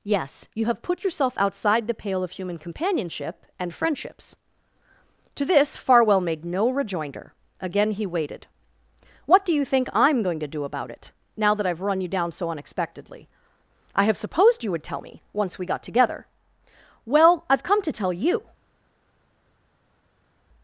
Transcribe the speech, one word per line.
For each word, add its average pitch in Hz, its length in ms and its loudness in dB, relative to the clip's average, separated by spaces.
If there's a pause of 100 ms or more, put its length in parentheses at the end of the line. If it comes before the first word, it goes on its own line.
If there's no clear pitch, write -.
"Yes. 185 520 -4
You 220 100 0
have 226 160 -2
put - 220 -4
yourself 285 340 -2
outside 233 480 0
the 214 80 -2
pale 190 300 -4
of 180 80 -6
human 180 260 -8
companionship 180 880 -4 (140)
and 180 120 -4
friendships." - 640 -6 (1000)
To 277 100 -2
this 285 320 4
Farwell 214 440 4
made 165 220 -4
no 185 280 0
rejoinder. 190 640 -6 (240)
Again 202 320 0
he 202 160 -4
waited. 165 400 -4 (800)
"What - 180 6
do 339 80 0
you 294 100 2
think 262 300 0
I'm 247 300 2
going 175 160 -2
to 151 80 -6
do 147 160 -6
about 135 260 -6
it, - 220 -16 (260)
now 214 160 2
that 196 140 -2
I've 170 140 -4
run 190 200 -2
you 180 60 -4
down 175 240 -2
so 165 180 -6
unexpectedly?" - 800 -8 (680)
"I 196 100 4
have 214 120 2
supposed 415 460 4
you 214 80 -2
would 165 120 -4
tell 156 200 -8
me, - 200 -18 (120)
once 208 240 -2
we 180 80 -4
got 160 180 -4
together." 214 440 0 (760)
"Well, 311 460 6
I've 269 140 2
come 403 180 2
to 294 100 -2
tell 185 220 -2
you!" 220 340 -2 (2250)